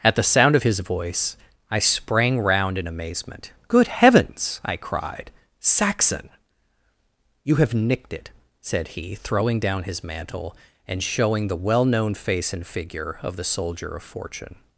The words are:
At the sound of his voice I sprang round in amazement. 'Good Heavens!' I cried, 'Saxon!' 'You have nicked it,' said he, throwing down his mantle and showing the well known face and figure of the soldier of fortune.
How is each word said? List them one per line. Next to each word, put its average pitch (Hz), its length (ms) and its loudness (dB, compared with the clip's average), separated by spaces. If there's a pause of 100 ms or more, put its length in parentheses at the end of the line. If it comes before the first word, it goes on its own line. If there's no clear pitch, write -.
At 113 120 6
the - 80 2
sound 135 320 6
of 131 80 4
his 107 160 2
voice 87 580 -4 (320)
I 104 100 -2
sprang 120 600 2
round 95 400 2
in 85 80 -6
amazement. 82 640 -10 (160)
'Good 240 200 6
Heavens!' - 800 4
I 90 100 -4
cried, - 540 -8 (300)
'Saxon!' - 720 0 (1120)
'You 143 140 2
have 139 180 4
nicked 117 360 0
it,' - 200 -10 (300)
said - 280 -2
he, 87 260 -10
throwing 113 440 0
down 98 240 -2
his 90 200 -8
mantle 82 520 -10 (320)
and 95 160 -6
showing 107 460 0
the 87 140 -4
well 113 220 4
known 110 300 2
face - 380 -4
and 85 120 -8
figure 80 580 -8
of 92 120 -6
the 87 80 -8
soldier 85 500 -6
of 82 120 -10
fortune. - 500 -12 (240)